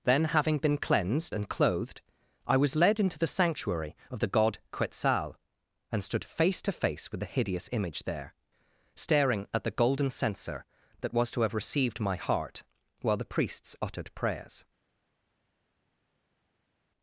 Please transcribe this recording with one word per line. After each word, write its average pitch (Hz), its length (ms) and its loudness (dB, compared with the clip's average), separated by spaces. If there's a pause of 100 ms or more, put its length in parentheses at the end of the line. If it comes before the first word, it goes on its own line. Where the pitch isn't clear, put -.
Then 139 220 4
having 156 320 2
been 147 200 2
cleansed 117 580 0
and 104 160 -2
clothed, 110 520 0 (460)
I 131 100 4
was 139 180 2
led 190 240 4
into 190 200 2
the - 80 0
sanctuary 95 680 0 (140)
of 117 120 -4
the 104 60 2
god 110 320 2 (120)
Quetzal 110 640 0 (560)
and 104 120 0
stood - 220 -2
face - 380 0
to - 80 0
face - 400 -4
with 180 100 -8
the 98 60 -4
hideous 101 460 0
image 95 300 -2
there, 73 320 -6 (600)
staring 131 580 2
at 113 100 0
the 113 80 -2
golden 135 380 2
censer 98 560 -2 (360)
that 117 120 -4
was 117 200 2
to 123 80 0
have 107 140 2
received 120 440 0
my 98 160 0
heart 90 480 -2 (380)
while 107 160 2
the 113 80 -6
priests - 560 -2
uttered - 340 -6
prayers. - 500 -4 (2500)